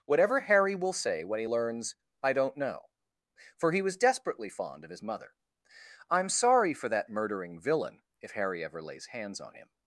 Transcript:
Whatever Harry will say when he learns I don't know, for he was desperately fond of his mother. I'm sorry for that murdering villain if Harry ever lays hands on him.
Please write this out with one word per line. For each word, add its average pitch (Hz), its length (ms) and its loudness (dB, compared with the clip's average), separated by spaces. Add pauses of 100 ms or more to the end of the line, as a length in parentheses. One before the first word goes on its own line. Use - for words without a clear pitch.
Whatever 208 360 4
Harry 196 340 4
will 185 180 -2
say 85 300 -2
when 104 160 -2
he 113 80 -2
learns 117 500 -2 (280)
I 135 100 2
don't 135 240 0
know, 131 240 -4 (760)
for 165 140 2
he 190 100 2
was 190 160 -2
desperately 240 520 2
fond 76 360 -8
of 82 60 -18
his 90 120 -14
mother. 107 300 -8 (800)
I'm 185 200 2
sorry 240 440 4
for - 160 -6
that 107 200 0
murdering 98 500 -4
villain 131 420 -2 (200)
if 107 100 -14
Harry 95 320 -2
ever 78 180 -8
lays 76 260 -12
hands 104 320 -10
on 62 140 -14
him. - 160 -20 (160)